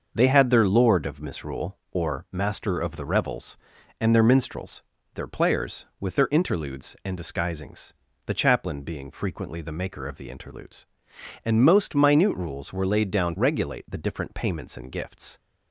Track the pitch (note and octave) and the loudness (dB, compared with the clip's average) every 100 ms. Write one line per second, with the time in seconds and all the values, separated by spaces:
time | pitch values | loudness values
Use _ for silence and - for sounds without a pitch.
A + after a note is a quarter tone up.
0 | _ G#2+ C3 C#3+ C3 A#2+ G2+ G#2+ B2 F#2 | _ 2 4 6 6 6 6 6 6 4
1 | D2+ C#2+ D2 - - B1+ E2+ - _ F2+ | 2 -6 -10 -8 -8 -4 -6 -8 _ -2
2 | D#2+ C2+ - F#2 G2+ G#2 G#2 F2 D#2+ D2+ | -2 -2 -6 -4 -4 -2 -4 -2 -2 -4
3 | C#2+ G2 D2 A#1+ - - _ _ _ _ | -2 -2 -2 -8 -10 -16 _ _ _ _
4 | A2+ A2+ A2+ C3 - - - - _ _ | 4 6 6 4 2 -8 -10 -16 _ _
5 | _ - C2 - E3+ F2+ - - - _ | _ -10 -8 -2 0 0 -4 -10 -16 _
6 | G2 - C3+ D3+ F3+ F2 C#2+ C2+ - - | -4 0 2 2 2 -2 -4 -8 -12 -10
7 | G2 F2+ E2+ - F2 D#2 D2+ - - _ | -8 -6 -6 -4 -4 -4 -10 -14 -18 _
8 | _ _ - G2+ C#3 B2+ F2+ C#2+ C#2 D#2 | _ _ -6 0 2 2 0 -6 -6 -8
9 | C#2 - G2 - F#2+ E2 D#2 D#2 F#2 - | -10 -6 -6 -4 -8 -6 -6 -6 -6 -6
10 | C2+ C#2 B1 C2 - A1 - - - _ | -10 -10 -12 -12 -12 -14 -14 -20 -20 _
11 | _ - - - A2+ A2+ C#3 G3 - C#3+ | _ -20 -18 -8 0 6 6 6 2 2
12 | C#3+ D3 G3+ - E2+ C#2 D2 F#2+ F#2+ G#2+ | 4 6 4 0 -4 -6 -6 -2 0 2
13 | G2+ F#2+ F2 E2+ B2+ D3+ D#2 C2 - F2+ | 2 0 0 2 0 0 -4 -6 -8 -4
14 | G2+ - F2+ - A2+ D#2+ C2 - B1 F2+ | -4 -4 -6 -4 -4 -4 -6 -10 -8 -8
15 | - - - - _ _ _ | -8 -8 -10 -10 _ _ _